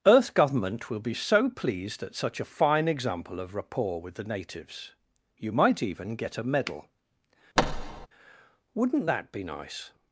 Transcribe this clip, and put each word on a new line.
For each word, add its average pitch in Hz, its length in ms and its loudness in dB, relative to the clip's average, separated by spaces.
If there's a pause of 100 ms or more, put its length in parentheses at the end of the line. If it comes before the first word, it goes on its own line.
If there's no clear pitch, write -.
Earth 233 260 8
Government 123 560 2
will 110 100 -4
be 113 140 -4
so 220 340 4
pleased 101 540 -4
at - 140 -10
such - 240 -4
a 117 60 -4
fine 156 420 2
example 110 520 -4
of 92 140 -8
rapport 98 480 -4
with 90 140 -12
the 110 80 -8
natives. 95 680 -10 (440)
You 107 140 -6
might 175 320 2
even 98 320 -6
get - 240 -6
a 110 40 -6
medal. 123 460 -2 (1800)
Wouldn't 247 340 2
that 127 240 -2
be 101 140 -8
nice? 73 480 -10 (200)